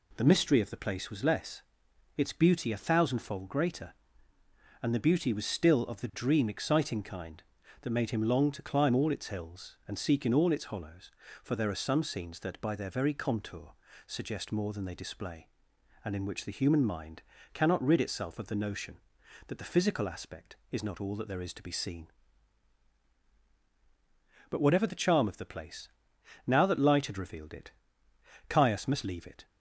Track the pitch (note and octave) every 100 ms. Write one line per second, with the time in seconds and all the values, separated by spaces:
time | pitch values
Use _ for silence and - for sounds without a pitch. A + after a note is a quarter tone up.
0 | _ - B2 F3+ - C3+ G2+ - - F#2+
1 | - G2 C#3 D#3+ - - _ _ _ _
2 | _ - C#3+ - E3+ F3 A#2+ G#2 - E3
3 | E3 A#2+ - G2+ F#2+ C#3 E3+ - F2+ _
4 | _ _ _ _ _ _ _ - A#2 A#2
5 | D3+ F3 C3 G#2 - - E3+ C#3 A#2 A#2
6 | A2+ - B2 D#3 A2+ - - D#3 - G#2+
7 | - F#2 E2 D#2 _ _ - - B2+ A#2
8 | A#2 A2 A2 B2+ D3 C#3+ - C#3+ C#3+ B2
9 | D#3 C#3+ - G2 E2 F2+ - _ - G2+
10 | - C#3+ B2 B2+ F3 D3+ - G2+ D#2 E2+
11 | - _ - - - A2 G#2+ F#2+ - C#3
12 | D#3+ - F2 E2 F#2+ - A2 G#2 F#2+ B2+
13 | C#3 C#3+ - A2+ - E2+ D#2 - _ -
14 | - - G2+ G2+ - G#2+ G#2 G#2 F#2+ F2
15 | F#2 - F#2 E2 - _ _ _ _ _
16 | A2 G2+ G2 F2 - - C3+ D#3 A#2+ E2
17 | D#2 E2 _ - - - D#3+ F3+ C3 D#3
18 | - - F2 - G#2 G#2 G#2 G2 - D2+
19 | _ _ - - - B2 - F3 G3 -
20 | G2 - - E2 _ - _ A#2 G#2+ F2+
21 | G2 G#2 G2+ F#2 F2+ - F2+ - - E2+
22 | D#2+ _ _ _ _ _ _ _ _ _
23 | _ _ _ _ _ _ _ _ _ _
24 | _ _ _ _ - C#3+ C#3+ F3+ G#3+ -
25 | - D#3+ G#2+ - - F2+ D#2 - - _
26 | _ _ - - - C3 F#3+ F#3+ C#3+ C#3+
27 | - F#2+ F2+ D#2+ D#2 E2 - _ _ _
28 | _ _ _ - - D#3 B2+ G#2 - -
29 | G2+ F2 - - - _